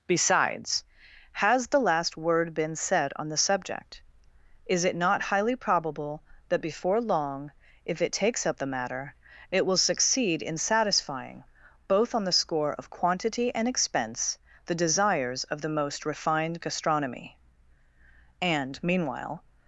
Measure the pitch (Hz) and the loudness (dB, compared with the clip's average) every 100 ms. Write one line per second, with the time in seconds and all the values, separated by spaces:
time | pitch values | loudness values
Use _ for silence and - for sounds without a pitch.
0 | - 170 - 175 123 - 113 - - - | 0 0 4 4 2 -2 -4 -4 -4 -20
1 | - - - - 202 254 233 285 214 165 | -20 -20 -16 0 2 4 4 4 4 4
2 | 170 - 160 165 170 160 156 156 - 185 | 0 -2 2 2 2 0 -2 -2 0 2
3 | 139 - 156 151 - 196 - - - - | 0 -4 -4 0 2 0 -2 -10 -10 -20
4 | - - - - - - - 180 180 170 | -20 -20 -20 -20 -20 -18 -2 2 2 2
5 | 180 202 - 196 214 254 - 180 160 151 | 2 2 2 2 2 0 2 2 2 -6
6 | 147 151 - - - 175 165 - 180 214 | -6 -8 -12 -20 -2 -2 -2 -2 2 2
7 | 226 170 143 139 147 _ - - - 170 | 2 2 0 -4 -10 _ -20 -12 -6 -2
8 | 170 - 208 - 175 147 139 131 123 131 | -2 2 0 2 -2 -2 -4 -4 -4 -6
9 | 139 - - - - 185 180 180 - 175 | -8 -16 -20 -20 -4 0 2 2 2 0
10 | - 262 220 160 - 160 - 220 208 - | 0 2 0 0 -2 -6 0 2 2 0
11 | - 135 120 131 - _ - _ - 196 | -2 -10 -10 -16 -20 _ -20 _ 0 2
12 | 233 226 190 - - 160 147 143 - - | 2 0 2 0 2 0 0 -4 -12 -2
13 | 175 185 226 214 240 - 233 262 - 143 | 0 0 -2 -2 -2 0 -2 -2 0 0
14 | 113 - - - _ - - 170 170 180 | -2 -4 -6 -6 _ -20 -6 0 2 2
15 | 208 170 123 131 - 151 156 156 143 - | 2 2 0 -4 -6 -6 -2 -2 -2 -4
16 | 151 143 - 156 160 170 156 - 170 151 | -6 -4 0 0 -2 -4 -6 -4 0 0
17 | 139 117 - _ _ _ _ _ _ _ | -2 -6 -16 _ _ _ _ _ _ _
18 | - - - _ 180 151 135 139 175 185 | -20 -20 -20 _ 0 0 -2 -4 0 0
19 | 151 123 135 160 _ _ | 0 -4 -8 -10 _ _